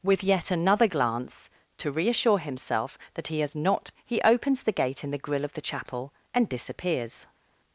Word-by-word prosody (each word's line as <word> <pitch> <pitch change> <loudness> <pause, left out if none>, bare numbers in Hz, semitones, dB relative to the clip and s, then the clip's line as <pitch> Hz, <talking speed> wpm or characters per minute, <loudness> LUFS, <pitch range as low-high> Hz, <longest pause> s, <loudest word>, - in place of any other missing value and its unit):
With 195 0 +3
yet 190 -2 +3
another 195 +6 +4
glance 125 - -1 0.3
to 145 - -2
reassure 210 - +3
himself 140 -6 -2 0.2
that - - -4
he 155 -1 -3
has 150 0 -2
not 170 +6 0
he 235 - -1
opens 255 +4 +4
the 220 - +2
gate 135 -5 -1
in 140 - -4
the 145 - -2
grille 145 0 -3
of 145 - -4
the 155 - -7
chapel 130 +1 -5 0.2
and 245 -3 +3
disappears. 125 0 -2
160 Hz, 180 wpm, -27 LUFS, 140-200 Hz, 0.3 s, another